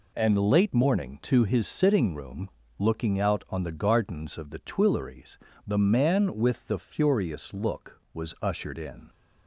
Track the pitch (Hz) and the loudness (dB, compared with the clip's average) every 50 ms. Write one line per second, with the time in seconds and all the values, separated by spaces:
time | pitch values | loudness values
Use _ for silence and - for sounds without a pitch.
0 | _ _ _ - 113 110 104 101 101 104 123 170 208 - - 120 120 139 123 90 | _ _ _ 0 2 2 4 4 4 4 4 4 4 4 2 2 2 4 2 0
1 | 69 64 69 - - - 131 123 117 95 120 120 104 - - - 185 196 208 190 | -2 -6 -12 -14 -2 2 4 4 4 4 2 0 0 -2 -2 2 2 2 4 4
2 | 127 95 78 71 69 65 65 78 98 95 _ _ _ _ _ - 101 110 110 - | 2 0 -2 -4 -8 -8 -8 -8 -8 -10 _ _ _ _ _ -2 0 0 0 0
3 | - 107 98 98 101 104 104 101 - _ 98 95 90 85 80 78 101 101 113 117 | 0 0 0 2 2 2 0 0 -2 _ -4 -4 -2 -4 -4 -2 0 2 2 2
4 | 110 - 87 76 78 78 - - 78 73 71 80 _ - - - 208 214 135 80 | 0 -2 -6 -8 -8 -8 -8 -10 -10 -10 -12 -12 _ -8 -2 0 2 2 2 0
5 | 65 65 65 64 - - - _ - - - - _ 98 101 104 101 98 107 123 | -4 -8 -12 -16 -18 -20 -20 _ -20 -20 -20 -18 _ -2 0 2 4 4 4 4
6 | 143 160 180 202 208 180 - 107 113 123 120 - - - 107 90 - _ - - | 4 2 2 2 0 0 0 0 0 0 0 -2 -4 -6 -6 -6 -6 _ -4 0
7 | 151 147 139 110 95 82 76 73 - - - 98 107 107 76 - _ - - _ | 2 2 2 0 0 -4 -6 -8 -10 -12 -8 -4 -4 -4 -4 -4 _ -20 -20 _
8 | _ _ _ 82 82 82 - _ - 101 87 - - 78 71 80 80 71 - 62 | _ _ _ -8 -8 -8 -6 _ -4 -4 -4 -4 -8 -10 -8 -8 -8 -10 -10 -14
9 | - - _ _ _ _ _ _ _ | -20 -20 _ _ _ _ _ _ _